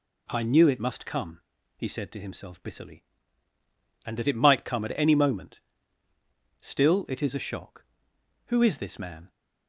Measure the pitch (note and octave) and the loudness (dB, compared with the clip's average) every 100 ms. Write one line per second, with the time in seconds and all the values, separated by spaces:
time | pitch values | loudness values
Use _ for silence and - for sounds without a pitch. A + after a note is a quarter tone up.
0 | _ _ - A#2+ A2+ C#3+ E3 B2+ A#2+ - | _ _ -6 -4 2 6 6 4 -4 -6
1 | - C#3+ F2+ F2 _ _ _ _ A2+ - | -6 -6 -6 -12 _ _ _ _ -8 -6
2 | G2+ - G2 - F#2+ F2 G#2+ - E2+ D#2+ | -8 -8 -10 -10 -14 -12 -12 -12 -16 -16
3 | _ _ _ _ _ _ _ _ _ _ | _ _ _ _ _ _ _ _ _ _
4 | - A2 B2 A#2 C#3+ C3+ - A#2+ G#2+ - | -8 -2 -2 4 4 4 0 -4 -2 0
5 | D#3 D3 C#3+ G2+ D#2+ - _ _ _ _ | 4 4 4 0 -8 -20 _ _ _ _
6 | _ _ _ _ _ _ - - C#3+ F#3+ | _ _ _ _ _ _ -8 2 4 4
7 | - C3 C#3 C3+ - F#2+ - - _ _ | -2 -4 -2 -4 -6 -8 -10 -20 _ _
8 | _ _ _ _ _ A#3+ A#3 C#3+ F#2+ - | _ _ _ _ _ 2 2 2 -8 -8
9 | F#2 D#2+ F2 _ _ _ | -10 -12 -18 _ _ _